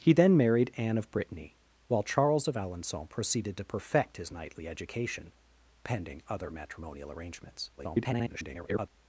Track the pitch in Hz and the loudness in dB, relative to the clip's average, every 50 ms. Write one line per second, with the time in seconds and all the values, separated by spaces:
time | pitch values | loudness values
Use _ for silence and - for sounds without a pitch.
0 | - 165 156 160 175 190 190 156 123 113 117 120 123 - - - 117 113 110 113 | 8 8 8 10 10 10 8 8 8 6 6 6 4 2 0 -4 -2 0 0 0
1 | 107 _ - 104 - - 85 80 78 - _ _ _ _ _ _ _ _ 123 107 | -2 _ -4 -4 -4 -4 -8 -14 -14 -16 _ _ _ _ _ _ _ _ 0 0
2 | 104 - - - 139 147 151 151 - 156 127 110 98 92 90 87 87 - - 82 | 0 0 2 2 4 4 2 2 0 -2 -4 -4 -6 -6 -6 -8 -8 -8 -8 -8
3 | 78 - - - 107 - - 120 98 104 92 - 98 - - 101 - - - 147 | -10 -8 -6 -2 -2 0 0 0 -2 -4 -6 -8 -8 -6 -8 -8 -4 2 2 2
4 | - - - - 85 - 92 85 78 78 - - 80 82 82 - 87 - - 120 | 2 0 -8 -12 -12 -12 -10 -12 -12 -12 -12 -12 -12 -10 -10 -10 -12 -8 -6 -6
5 | 120 110 - - - 85 _ _ _ _ _ _ _ _ _ _ _ - 123 104 | -6 -6 -8 -10 -12 -16 _ _ _ _ _ _ _ _ _ _ _ -6 -4 -4
6 | 85 76 71 80 - - 110 92 92 76 80 78 76 - - - 85 78 71 71 | -4 -8 -12 -14 -8 -8 -8 -6 -6 -8 -10 -12 -12 -14 -12 -14 -12 -12 -12 -12
7 | 71 73 73 82 85 87 82 - - - - - - - _ - - 87 80 117 | -12 -12 -12 -12 -12 -12 -14 -14 -18 -18 -14 -14 -14 -14 _ -12 -10 -2 -2 -2
8 | 113 127 120 117 113 117 - - 80 73 67 - - - - - 104 - _ _ | 0 0 -2 -2 -2 -4 -6 -10 -10 -10 -10 -12 -6 -4 -2 -4 -4 -6 _ _
9 | _ | _